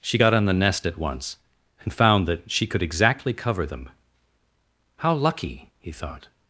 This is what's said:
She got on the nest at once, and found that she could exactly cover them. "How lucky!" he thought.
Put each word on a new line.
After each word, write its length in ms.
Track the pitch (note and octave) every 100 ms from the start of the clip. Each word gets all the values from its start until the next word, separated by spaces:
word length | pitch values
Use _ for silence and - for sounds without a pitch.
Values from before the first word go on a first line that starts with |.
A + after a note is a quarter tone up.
She 160 | -
got 180 | A2+ A2+
on 120 | A2
the 80 | G2+
nest 340 | F#2 G2 - F2
at 120 | D#2
once, 400 | D2+ C2 - - _ _ _ _
and 100 | -
found 340 | - A2+ G#2 E2+
that 240 | E2 -
she 160 | - A2
could 140 | G2+
exactly 520 | F2 D#2+ A2 C3 C3+
cover 320 | A2+ B2 F#2+ D2
them. 240 | C#2 C2 _ _ _ _ _ _ _ _ _ _ _
"How 160 | D#3+
lucky!" 560 | D#3+ D3+ - C#2+ B1+ - _
he 120 | F2
thought. 360 | D#2+ C#2+ C#2 - _